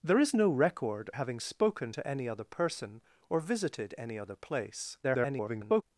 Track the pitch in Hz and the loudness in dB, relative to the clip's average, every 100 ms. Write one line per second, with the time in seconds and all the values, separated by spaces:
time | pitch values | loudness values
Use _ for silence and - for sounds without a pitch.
0 | 160 214 294 220 208 131 165 - 117 104 | 6 6 6 6 4 6 4 2 -6 -4
1 | 110 135 127 120 - - 214 - 120 127 | -8 -6 -6 -6 -8 0 0 2 -6 -6
2 | 143 139 120 110 107 - 170 - 107 110 | -6 -4 -4 -6 -8 -2 -2 -2 -12 -14
3 | _ _ _ 165 160 226 180 - 104 - | _ _ _ -2 0 -2 -2 -4 -8 -8
4 | 117 107 101 98 - 143 101 - - - | -8 -8 -8 -12 -4 -4 -4 -8 -12 -4
5 | 135 127 127 135 107 113 104 220 - | 0 2 2 0 -4 -6 2 2 2